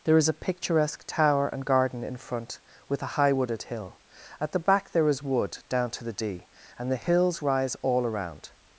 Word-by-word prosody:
There 160 0 +6
is 160 -1 +6
a 160 - -1
picturesque 165 -4 0
tower 145 -2 +3
and 135 - -6
garden 130 -2 +2
in 125 - -6
front, 120 -2 -7 0.3
with 140 - -2
a - - -5
high 140 -1 +4
wooded 125 -4 0
hill; 110 -6 -8 0.4
at 150 0 -3
the 185 - +1
back 195 +3 +3
there 160 -3 +4
is 140 -1 0
wood 130 -9 -1
down 125 -1 +1
to 120 - -7
the 115 - -4
Dee; 95 -4 -5 0.3
and 125 +2 -4
the 130 -2 -2
hills 175 0 +3
rise 135 -3 +1
all 125 -1 +1
around." 100 -9 -5
135 Hz, 205 wpm, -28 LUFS, 120-155 Hz, 0.4 s, There